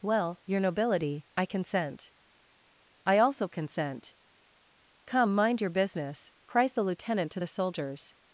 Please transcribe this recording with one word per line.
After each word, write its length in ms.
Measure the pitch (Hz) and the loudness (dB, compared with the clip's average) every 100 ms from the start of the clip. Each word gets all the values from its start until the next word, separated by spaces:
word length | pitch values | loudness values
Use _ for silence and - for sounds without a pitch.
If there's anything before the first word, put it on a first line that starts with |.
"Well, 380 | 196 220 170 180 - | 0 0 0 -4 -2
your 160 | 196 | 2
nobility, 640 | 190 175 233 185 151 143 - - | 2 2 2 2 0 -4 -6 -4
I 100 | |
consent." 680 | 185 190 180 190 151 - - _ _ _ _ _ _ _ _ _ | -2 -2 -2 -2 -2 -8 -16 _ _ _ _ _ _ _ _ _
"I 140 | - 202 | 2 6
also 300 | 247 277 185 | 4 2 -4
consent. 680 | - 151 - 147 127 - _ _ _ _ _ _ _ _ _ - | -4 -6 -4 -4 -4 -12 _ _ _ _ _ _ _ _ _ -2
Come, 280 | 254 226 | 2 4
mind 260 | 202 220 240 | 4 2 2
your 120 | 190 | 0
business," 580 | 175 196 170 143 143 - _ - | 0 0 -2 -6 -10 -16 _ 0
cries 280 | 240 262 | 2 2
the 100 | - | 2
lieutenant 480 | 196 180 - 214 156 | 0 -2 -2 0 0
to 80 | 185 | -4
the 100 | 175 | -6
soldiers. 640 | - 185 170 139 139 - - _ | -2 -4 -2 -6 -8 -12 -16 _